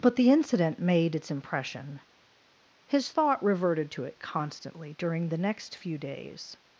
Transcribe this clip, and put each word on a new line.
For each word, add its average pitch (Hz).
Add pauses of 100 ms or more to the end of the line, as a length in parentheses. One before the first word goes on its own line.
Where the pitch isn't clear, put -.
But 247
the 247
incident 202
made 170
its 156
impression. 139 (880)
His 277
thought 294
reverted 175
to 131
it -
constantly 151
during 170
the 165
next 202
few 160
days. 139 (220)